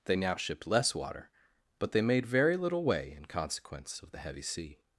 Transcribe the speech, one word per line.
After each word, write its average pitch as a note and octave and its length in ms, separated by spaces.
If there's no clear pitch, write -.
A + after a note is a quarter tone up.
They F#2+ 100
now F#2 200
shipped - 320
less A2+ 260
water, C#2 360
but - 140
they A2 100
made B2 240
very C#3 320
little F3 260
way D2 320
in D2 100
consequence - 760
of D#2+ 100
the - 60
heavy C#2+ 240
sea. D2+ 380